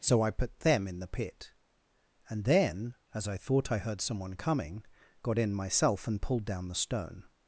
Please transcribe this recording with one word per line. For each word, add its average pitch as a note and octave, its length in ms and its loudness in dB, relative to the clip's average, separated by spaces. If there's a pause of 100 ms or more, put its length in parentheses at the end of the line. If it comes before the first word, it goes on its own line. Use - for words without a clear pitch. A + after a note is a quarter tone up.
So A#2 200 6
I A2 80 2
put - 300 -4
them A#2 260 4
in F2+ 120 -6
the F2+ 80 -6
pit, - 460 -8 (720)
and G#2+ 160 -4
then, A#2+ 520 2 (180)
as G#2 140 -6
I G2 100 -4
thought C3 340 0
I A2+ 60 2
heard G#2 240 -4
someone F#2+ 340 -4
coming, G#2+ 520 -2 (380)
got A2+ 140 2
in A2 160 2
myself G2+ 540 0
and G#2+ 140 0
pulled A#2 240 0
down F#2 240 -4
the F2 120 -4
stone. F#2 480 -6 (180)